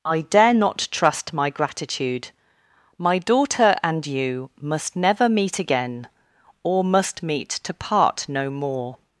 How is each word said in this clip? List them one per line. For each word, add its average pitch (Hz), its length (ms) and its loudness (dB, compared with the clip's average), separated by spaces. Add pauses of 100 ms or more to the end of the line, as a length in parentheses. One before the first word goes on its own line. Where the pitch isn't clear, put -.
"I 160 180 0
dare 214 320 6
not 214 380 0
trust - 420 0
my 143 160 -2
gratitude 139 800 -6 (680)
my 175 160 2
daughter 233 640 4
and 160 240 -2
you 131 460 -4 (100)
must 151 340 -6
never 202 320 2
meet 208 300 0
again, 123 500 -4 (540)
or 185 220 0
must 185 400 0
meet 156 260 -6
to - 240 -10
part - 560 0
no 139 220 -4
more. 135 460 -8 (220)